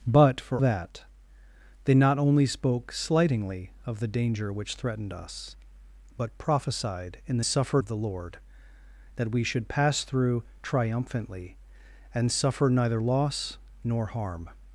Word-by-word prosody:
But, 140 +1 +8
for 125 0 -3
that, 115 -10 0 0.8
they 135 - +6
not 135 +1 +7
only 145 0 +5
spoke 120 -1 -1
slightingly 105 - 0
of 115 -3 -6
the 120 - -2
danger 110 -3 -2
which 105 0 -6
threatened 110 -5 -6
us, 85 -2 -11 0.6
but 115 -3 -6
prophesied 110 - -2
in 125 - -1
the 115 - 0
suffer 135 +2 +2
of 135 - +2
the 110 - -5
Lord, 95 -5 -7 0.8
that 120 -3 -2
we 120 0 +1
should 115 -1 -2
pass 145 0 +2
through 125 -3 0 0.2
triumphantly 115 - -3 0.6
and 120 0 +1
suffer 140 +3 +2
neither 120 -3 +2
loss 135 +4 0 0.3
nor 115 -2 -1
harm. 90 -7 -7
120 Hz, 140 wpm, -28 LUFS, 105-135 Hz, 0.8 s, But